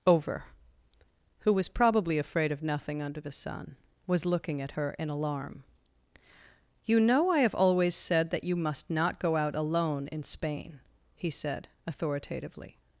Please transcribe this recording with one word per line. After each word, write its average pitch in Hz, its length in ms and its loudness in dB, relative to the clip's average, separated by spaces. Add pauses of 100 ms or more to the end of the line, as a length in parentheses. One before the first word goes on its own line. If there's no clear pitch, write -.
Over, 160 380 2 (960)
who 214 120 4
was 190 160 0
probably 208 480 2
afraid 151 340 0
of 147 120 -4
nothing 147 400 -2
under 147 180 -6
the 143 100 -10
sun, - 440 -10 (320)
was 180 180 2
looking 170 340 0
at 135 120 -6
her 147 260 -4
in 156 140 -4
alarm. 147 520 -4 (1200)
"You 226 140 4
know 254 300 4
I 320 120 4
have 226 120 2
always 180 400 4
said 165 380 0
that - 120 -4
you 180 120 -2
must 156 340 -4
not 165 300 -2
go 165 160 0
out 151 180 0
alone 156 540 0
in 156 160 -8
Spain," 147 580 -6 (340)
he 170 140 -4
said, - 380 -6 (180)
authoritatively. - 920 -6 (220)